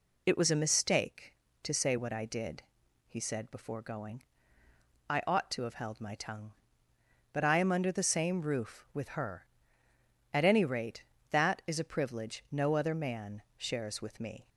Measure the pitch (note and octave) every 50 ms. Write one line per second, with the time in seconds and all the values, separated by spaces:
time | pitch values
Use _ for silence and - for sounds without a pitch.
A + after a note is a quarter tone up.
0 | _ _ _ _ _ F#3+ - - E3+ E3+ D#3+ D3+ D3+ D3+ - - - - F#3+ C#3
1 | - - _ - - - _ _ _ _ _ _ - - D3 - - C#3+ B2+ A#2+
2 | B2 A#2 A2+ A2 A2 A2+ - A#2 A2 E2+ D2+ - - _ _ _ _ _ _ _
3 | _ _ - A2+ - - A#2 A2 A2 - - A#2 - - A2+ A2 A2 - A2+ G#2+
4 | G#2 G#2+ A2 C3 - _ _ _ _ _ _ _ - - - _ _ _ _ _
5 | _ - C#3+ D3 - - F3 F#3+ - - - - B2 A#2 - - A#2 A2 A2 -
6 | A2+ G#2 G2+ - - - A2 G#2+ G#2+ G#2+ G#2 _ _ _ _ _ _ _ _ _
7 | _ _ _ _ _ _ - D3+ D3+ D3 D#3 E3+ F#3 F#3+ F3+ F3+ F3+ F#3 F3+ -
8 | F3+ - - E3+ D#3+ F3 F#3 F#3 D#3 D3+ D3 C3 A2 - - - - _ _ D3
9 | C3 - - D#3+ C3+ G#2 F2+ F2+ - _ _ _ _ _ _ _ _ _ _ _
10 | _ _ _ _ _ _ - D3 D3+ F#3 G#3+ A3+ F#3 C3 C3 A#2+ A2+ A2+ - -
11 | - _ _ _ _ _ - D3+ D#3 F3+ F#3+ - _ - D#3+ D3+ D#3 _ - E3
12 | C#3+ A#2+ B2 A2+ A2 A2+ - - _ _ D3 C#3+ C#3+ D3 D#3 D3+ D3 D#3+ D#3+ D#3+
13 | D#3 C3 A#2 A2+ G#2 G2+ G#2 G#2 - _ _ _ - - C3 A#2+ A2 G#2+ - -
14 | A2 G#2+ - - A#2 G#2+ - - - _ _